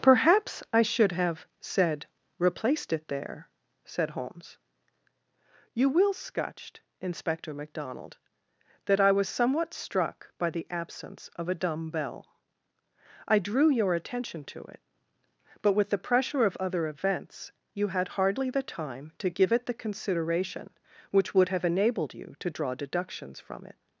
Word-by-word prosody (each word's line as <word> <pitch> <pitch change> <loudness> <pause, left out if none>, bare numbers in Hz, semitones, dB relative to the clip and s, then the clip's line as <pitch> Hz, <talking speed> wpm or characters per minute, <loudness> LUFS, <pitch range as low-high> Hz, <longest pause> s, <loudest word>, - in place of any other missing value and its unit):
"Perhaps 330 +11 +7
I 225 - +8
should 225 -3 +4
have 175 -2 -1
said 165 -6 0 0.3
'replaced 220 - +1
it 160 -1 -2
there,'" 140 0 -6 0.4
said - - -1
Holmes. - - -9 1.2
"You 260 +4 +4
will 380 +8 +5
scutched, - - -7 0.2
Inspector 165 -3 -4
MacDonald, 145 -2 -9 0.7
that 195 0 +4
I 195 0 +8
was 195 0 +2
somewhat 300 +8 +1
struck - - -3
by 170 - +1
the 165 0 -5
absence 170 -1 -7
of 170 0 -6
a 185 - 0
dumb 165 -2 -3
bell. 155 -4 -5 0.9
I 215 - +6
drew 230 - +4
your 220 -10 +3
attention 170 -1 -4
to - - -11
it; - - -17 0.8
but 205 -1 +5
with 205 0 +2
the 205 - +2
pressure 250 +3 +2
of 200 - 0
other 180 -3 -1
events 165 +6 -3 0.2
you 205 0 0
had 185 0 -2
hardly 195 +8 +2
the 270 +1 0
time 150 - -8
to 185 - 0
give 185 +3 +3
it 240 +1 +2
the 245 0 -5
consideration 185 -4 -2 0.4
which 195 0 +3
would 185 -1 +7
have 185 -2 -1
enabled 180 - +1
you - - -12
to 175 - -2
draw 150 -5 -3
deductions 140 - -5
from - - -12
it. - - -17
185 Hz, 150 wpm, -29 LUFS, 165-225 Hz, 1.2 s, I